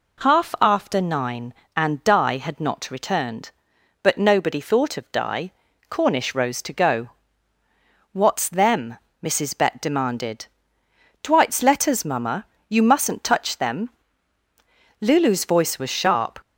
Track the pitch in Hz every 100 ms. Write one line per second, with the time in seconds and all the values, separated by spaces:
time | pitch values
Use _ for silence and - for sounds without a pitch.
0 | _ _ 269 311 339 - 220 202 - 196
1 | 180 151 123 120 120 - _ - 156 143
2 | - 202 127 131 139 151 147 - - 131
3 | - 185 123 113 - _ _ _ _ _
4 | 196 - 208 202 165 147 - 220 294 -
5 | - 117 113 107 180 _ _ _ _ -
6 | 320 135 - 131 123 120 - 139 175 117
7 | 120 _ _ _ _ _ _ _ _ _
8 | _ 190 202 - - 175 214 226 117 120
9 | _ _ 165 - 143 - 147 - 156 143
10 | 127 120 117 110 - _ _ _ _ _
11 | _ _ - 311 262 - 254 285 - 247
12 | 156 127 117 151 - _ _ 220 226 277
13 | - - - - - - 123 131 233 _
14 | _ _ _ _ _ _ _ _ _ _
15 | 214 320 320 190 - 170 160 - 131 -
16 | 180 151 113 - _